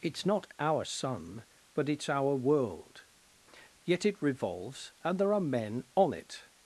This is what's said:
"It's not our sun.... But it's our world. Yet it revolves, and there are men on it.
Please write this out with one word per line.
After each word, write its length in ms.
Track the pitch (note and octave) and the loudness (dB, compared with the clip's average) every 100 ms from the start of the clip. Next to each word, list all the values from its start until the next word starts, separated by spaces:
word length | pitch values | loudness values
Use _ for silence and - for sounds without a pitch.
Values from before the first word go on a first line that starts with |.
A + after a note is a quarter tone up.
"It's 240 | E3+ - | -4 -2
not 220 | F3+ G3+ - - | 0 0 -2 -4
our 240 | D3 D3 | 0 0
sun.... 600 | F#2+ - C3+ A2+ E2+ G#2+ - - _ | -2 -4 -4 -4 -8 -14 -16 -20 _
But 140 | - C#3+ | -2 -2
it's 220 | D3 - | -2 0
our 260 | C#3 C#3 | 0 2
world. 680 | C#3 B2+ D3 A#2 D#2+ - - - _ _ _ - - - - | 2 4 4 2 -4 -14 -20 -20 _ _ _ -20 -20 -20 -12
Yet 200 | - F3 | -2 2
it 160 | G#3 G3+ | 2 2
revolves, 720 | D3 C3+ G#2 F2 G2+ C#3 - - | -2 0 -4 -4 -10 -12 -16 -6
and 120 | D#3+ F#3 | -2 2
there 160 | G3 | 2
are 60 | G#3 | 2
men 460 | E3 B2+ G#2+ A#2 - | 2 0 0 -4 0
on 180 | - F3+ | 4 4
it. 360 | E2+ - - - _ | 2 -10 -16 -16 _